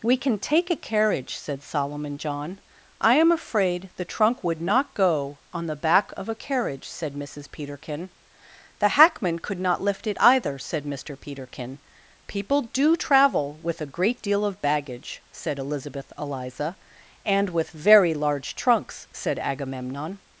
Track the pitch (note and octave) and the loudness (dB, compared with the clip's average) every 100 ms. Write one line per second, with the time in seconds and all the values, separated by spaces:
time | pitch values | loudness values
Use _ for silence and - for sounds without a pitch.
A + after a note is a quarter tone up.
0 | A3+ B3+ C#4 G#3 - D#4 E4+ D4 - G#3+ | 2 2 2 -2 2 0 2 -4 0 2
1 | G#3+ D#3+ C3 - - C#3 - D3+ C#3+ D3 | 2 0 -4 -10 -6 -6 -2 -2 -2 -4
2 | D3 C#3+ D#3 C#3+ D3+ F#3+ _ - _ _ | -6 -4 -4 -4 -6 -10 _ -20 _ _
3 | A3 C#4 E4 E4 - A3 F#3+ F3+ F3+ - | 2 6 4 2 0 0 2 0 -6 -8
4 | F3+ - A3 B3 F3 D#3+ E3+ A3 C4+ - | -8 2 2 2 -2 0 2 0 0 2
5 | F#3+ D#3 C#3 C#3+ _ E3+ E3 D3 D#3+ F3+ | 2 2 -2 -8 _ -6 -4 -2 4 4
6 | - - F#3+ A3+ - C4+ G3 C3+ - - | 4 -8 -6 -8 -2 0 0 -4 -10 -6
7 | D3+ C#3+ C#3+ - C#3+ - C#3+ C#3+ - D3+ | -6 -4 -8 -10 -12 -10 -8 -8 -6 -6
8 | F#3 _ _ _ - - - _ G3+ - | -8 _ _ _ -20 -20 -20 _ 0 6
9 | D#4+ - F#3 E3 - F#3 F#3 F3 G3+ G3 | 6 6 -2 -2 -4 -4 0 0 0 -2
10 | A3 G3 G#3+ C4+ D#3+ C#3 - D#3 C#3+ C#3 | -6 4 4 4 0 -6 -6 -6 -4 -8
11 | - C3+ - C3+ B2+ - B2 C#3 _ - | -8 -12 -10 -10 -10 -10 -10 -10 _ -20
12 | - _ - G3+ G3 C#4 A#3 - D4 E4 | -20 _ -8 -8 0 0 0 2 4 2
13 | - C4+ C#4 F#3+ C#3+ D3+ E3+ D#3+ D3 D#3 | 4 4 4 2 -2 -4 -6 -4 -6 0
14 | F#3+ B3 G3+ G3+ G#3 F#3 C#3+ D3+ C#3 B2 | 0 0 -2 0 0 -2 0 0 -2 -10
15 | - - _ - E3+ C#3 C#3 D3 C#3+ C3+ | -10 -14 _ -8 -6 -4 -4 -4 -4 -10
16 | - - D#3 C3+ B2+ - D3+ F#3+ _ - | -10 -10 -6 -6 -6 -4 -6 -6 _ -20
17 | - _ - G3 G3 E3+ D#3+ D#3 E3 G#3+ | -20 _ -2 0 2 0 -2 0 6 8
18 | F3 D3+ D3 C#3+ - - - A3+ B2+ - | 8 2 0 -2 -4 -2 2 2 0 -16
19 | - - E3 C3 C3+ C3+ C3+ C3 B2+ C#3 | -16 -6 -4 -2 -2 -4 -6 -6 -6 -6
20 | D#3+ G3 _ _ | -6 -8 _ _